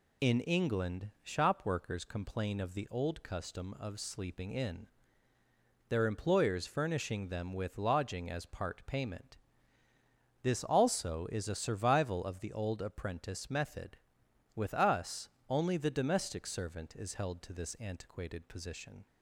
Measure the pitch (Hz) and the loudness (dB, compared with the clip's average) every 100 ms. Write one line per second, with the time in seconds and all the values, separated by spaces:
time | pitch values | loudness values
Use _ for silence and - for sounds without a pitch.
0 | _ _ 131 120 - 175 175 101 90 90 | _ _ 4 4 4 2 4 2 0 -2
1 | 104 _ - - 160 196 - 90 - 87 | -6 _ -6 4 4 4 2 0 0 -6
2 | - 107 98 - 104 101 92 95 - 120 | -4 -6 -4 -2 0 0 -2 -4 -4 0
3 | 147 160 - 90 - - 95 101 107 101 | -2 -2 -6 -6 -4 -6 -8 -6 -8 -6
4 | - - 92 - 92 123 120 85 - _ | -8 -4 -6 -4 -6 -2 -2 -4 -12 _
5 | _ _ _ _ _ _ _ _ _ 117 | _ _ _ _ _ _ _ _ _ 4
6 | 113 104 165 190 127 90 - - 160 156 | 4 2 4 6 6 2 -2 -2 0 0
7 | - 107 95 90 90 95 92 - 104 147 | 0 -2 -2 -4 -2 -2 -4 0 2 2
8 | 131 90 87 87 - - 92 - - 135 | 2 -4 -4 -6 -8 -4 -4 -4 -4 -4
9 | 127 85 - - _ _ _ _ _ _ | -4 -6 -14 -20 _ _ _ _ _ _
10 | _ _ _ _ 127 123 - 165 240 - | _ _ _ _ 0 0 4 6 6 4
11 | 87 80 87 110 104 101 - 101 117 143 | -2 -2 -2 -2 -2 -2 -2 2 6 6
12 | 139 90 95 92 110 110 107 110 101 - | 4 0 -2 -6 -6 -2 -2 0 -4 -4
13 | 101 87 - 92 - 139 143 - 87 - | -6 -4 -6 -8 -4 -2 -2 -6 -12 -14
14 | _ _ _ _ _ - 101 131 196 107 | _ _ _ _ _ -4 -2 4 4 4
15 | - - - _ - 135 170 175 147 143 | -2 -8 -12 _ -2 2 2 2 2 2
16 | 135 185 - 90 - - 85 85 80 - | 2 2 0 -8 -6 -4 -4 -6 -10 -8
17 | 98 - 98 87 - 90 82 - 104 87 | -8 -2 -4 -4 -8 -6 -6 -4 -6 -8
18 | - - 85 85 - 90 87 - - 95 | -8 -8 -6 -8 -10 -10 -8 -10 -12 -16
19 | 98 _ | -18 _